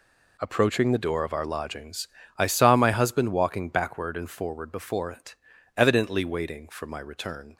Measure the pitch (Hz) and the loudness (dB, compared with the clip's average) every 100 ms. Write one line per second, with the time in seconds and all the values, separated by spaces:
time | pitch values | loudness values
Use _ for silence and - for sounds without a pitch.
0 | _ _ _ _ 104 - 104 - 123 123 | _ _ _ _ -6 2 2 4 2 2
1 | 87 80 78 78 78 78 76 73 78 85 | 0 -2 -2 -4 -4 -4 -6 -10 -12 -12
2 | - - - - 95 - 120 123 117 107 | -14 -18 -20 -2 0 6 8 8 6 4
3 | 123 - 117 90 90 98 87 90 85 - | 0 2 0 2 0 -2 -2 -2 -2 -6
4 | 85 85 85 - 87 80 80 92 - 104 | -8 -6 -10 -8 -8 -8 -10 -10 -6 -6
5 | 87 87 - - _ - _ - 127 120 | -6 -10 -20 -20 _ -20 _ 2 4 4
6 | 104 98 87 85 80 76 76 - 76 76 | 2 -2 -2 -4 -4 -8 -14 -14 -10 -10
7 | 69 73 147 71 71 | -10 -10 -10 -10 -14